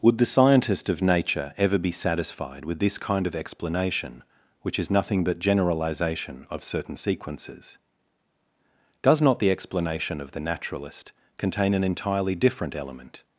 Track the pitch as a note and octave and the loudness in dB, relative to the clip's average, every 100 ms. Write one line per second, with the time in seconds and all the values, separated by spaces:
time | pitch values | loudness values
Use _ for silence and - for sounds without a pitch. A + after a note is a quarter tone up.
0 | A2+ A#2 B2 - C3+ C3+ A#2 F#2+ - E2 | 6 6 4 6 8 6 4 0 0 0
1 | F#2 F2 - E2 C#2+ - G2+ F#2+ F2 E2 | 4 4 2 -4 -6 0 2 2 0 -2
2 | F2+ E2 E2 - C#2 C#2 D2 E2 G2+ - | -2 0 -2 -6 -10 -8 -8 -2 -2 -2
3 | - G2 F2+ D#2+ E2 - E2+ F2 F#2 F2 | -2 0 0 -4 -8 -8 -4 -2 -2 -4
4 | C2+ B1 _ _ _ _ F#2+ - E2+ G2 | -8 -16 _ _ _ _ -6 -4 2 2
5 | F#2 G2 F2 F2 G2 G2+ F2+ E2 D#2+ D#2 | 4 0 0 0 2 4 2 0 -2 -2
6 | E2+ D#2+ - C2 C2+ D#2 - E2 - D2 | -2 -4 -8 -14 -10 -10 -4 -6 -6 -6
7 | G#2 F#2 - D2 - C2+ - - _ _ | -4 -4 -6 -10 -12 -14 -18 -20 _ _
8 | _ _ _ _ _ _ _ _ _ _ | _ _ _ _ _ _ _ _ _ _
9 | - D3+ D3 A#2+ G2 F#2 - F2+ E2+ D#2+ | 4 6 4 4 2 0 -2 -2 -2 -4
10 | - D#2 C#2 D#2 D#2+ E2 - C#2+ C#2+ - | -4 -6 -8 -6 -4 -6 -6 -10 -10 -14
11 | - _ _ - G2 G#2 G2 G2 F#2+ F2+ | -20 _ _ -4 -4 0 2 2 0 -2
12 | G2+ G2 F#2+ F#2 B2 - D#2 D2 C#2 C2 | -2 -2 -2 2 0 0 -6 -6 -10 -12
13 | B1+ - _ | -18 -20 _